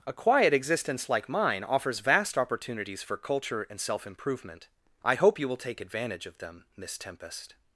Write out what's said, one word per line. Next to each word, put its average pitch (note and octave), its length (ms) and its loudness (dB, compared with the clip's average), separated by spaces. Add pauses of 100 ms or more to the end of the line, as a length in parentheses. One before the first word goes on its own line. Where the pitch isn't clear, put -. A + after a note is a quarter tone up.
A C3 60 -8
quiet A3+ 380 6
existence C#3+ 580 0
like A#2 200 2
mine C3+ 340 0
offers B2+ 360 0
vast D#3+ 360 2
opportunities A2+ 680 -2
for G2+ 140 -6
culture C3 520 -4
and G#2 100 -12
self - 280 -4
improvement. F#2 600 -8 (360)
I B2+ 120 6
hope F3+ 220 8
you C#3+ 100 -2
will B2+ 100 -2
take A#2+ 220 -8
advantage G#2 460 -6
of F2 140 -14
them, E2+ 260 -12 (100)
Miss F#2 220 -10
Tempest." - 580 -12 (200)